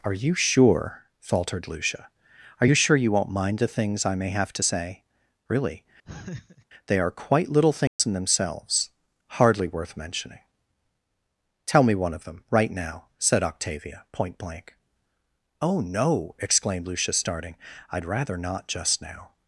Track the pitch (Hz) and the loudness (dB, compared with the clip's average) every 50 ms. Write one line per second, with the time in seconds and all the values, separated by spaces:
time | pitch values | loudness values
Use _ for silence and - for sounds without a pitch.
0 | - 104 98 95 117 156 180 - - - - 131 131 117 87 - - - - - | -2 -2 -2 0 0 0 0 0 0 2 6 8 8 8 8 4 0 -4 -10 -14
1 | _ _ _ _ - - 117 92 90 - - 90 82 - 80 76 - - - - | _ _ _ _ -2 0 0 0 0 -2 -6 -8 -6 -8 -8 -4 -4 -4 -4 -4
2 | - - _ _ _ _ - - - - - _ 123 123 147 - - - 156 139 | -14 -20 _ _ _ _ -20 -20 -20 -20 -2 _ 4 4 6 4 4 4 4 4
3 | 123 110 101 101 98 - 95 98 95 98 104 107 120 113 - - 110 104 104 98 | 4 2 2 2 0 0 -2 -2 0 0 0 0 -2 -2 0 -2 -2 -2 -2 0
4 | - 101 95 92 95 98 95 104 98 - - - 95 - - 87 85 87 95 _ | 0 -2 0 0 -2 -2 -2 -2 -2 -2 -2 -4 -2 -2 -2 -2 -4 -6 -10 _
5 | _ _ _ _ _ _ _ _ _ _ 110 135 135 85 78 - _ _ _ - | _ _ _ _ _ _ _ _ _ _ -2 0 0 -2 -6 -8 _ _ _ -20
6 | _ - - - - 196 170 - - _ - - _ _ - - _ - 101 95 | _ -16 -16 -14 -12 -12 -12 -12 -14 _ -20 -20 _ _ -20 -20 _ -2 0 0
7 | 87 90 - - - - 131 151 180 - 147 151 151 160 143 - 151 131 _ - | 0 -2 -4 -8 0 2 2 2 2 2 2 4 4 4 2 2 -2 -2 _ -2
8 | - 117 98 92 92 - - - 98 85 76 - - - - - - - _ _ | -2 -2 -2 -2 0 0 0 0 0 -4 -4 -10 -8 -4 -4 -4 -4 -4 _ _
9 | _ _ _ _ _ _ - - 123 117 107 104 92 80 80 82 80 - - 78 | _ _ _ _ _ _ 4 6 6 6 6 4 -2 -4 -4 -8 -8 -8 -10 -12
10 | 78 85 92 - - - - - _ _ _ _ _ _ _ _ _ _ _ _ | -12 -8 -10 -10 -10 -12 -18 -20 _ _ _ _ _ _ _ _ _ _ _ _
11 | _ _ _ _ _ _ _ _ _ _ _ _ _ - - 156 131 117 107 92 | _ _ _ _ _ _ _ _ _ _ _ _ _ 4 6 6 6 6 4 2
12 | 90 85 80 78 - 80 82 90 _ _ 120 110 110 - 87 92 85 80 80 85 | -2 -4 -4 -6 -12 -14 -16 -16 _ _ 2 2 2 2 -2 -6 -6 -6 -10 -12
13 | - _ _ _ - - 127 101 90 82 - _ - 92 78 73 - - - - | -18 _ _ _ 0 2 2 2 2 -2 -4 _ -8 -8 -8 -8 -10 -12 -16 -16
14 | - _ - - 98 90 - _ - 85 80 82 _ - _ _ _ _ _ _ | -20 _ -6 -6 -6 -6 -6 _ -10 -10 -10 -12 _ -20 _ _ _ _ _ _
15 | _ _ _ _ _ _ _ _ _ _ _ _ 147 165 196 175 101 87 90 101 | _ _ _ _ _ _ _ _ _ _ _ _ -2 0 0 0 -2 -2 0 0
16 | 127 165 160 101 80 - - _ 101 - - - - 104 95 90 85 90 90 - | 2 2 2 0 -2 -6 -10 _ -4 0 0 0 0 0 -4 -4 -6 -6 -4 -4
17 | - - - - - - 87 82 82 85 82 _ - - - - - _ - 90 | -4 -2 -2 -2 -2 -2 -4 -6 -8 -10 -14 _ -20 -20 -20 -20 -14 _ -8 -8
18 | 85 82 98 120 139 - 95 87 87 90 92 95 - - - 90 80 - - - | -4 -4 -4 -4 -2 -4 -6 -6 -4 -6 -6 -8 -8 -10 -10 -6 -2 -2 -2 -2
19 | 85 87 92 87 90 - _ _ _ | -4 -16 -16 -18 -20 -20 _ _ _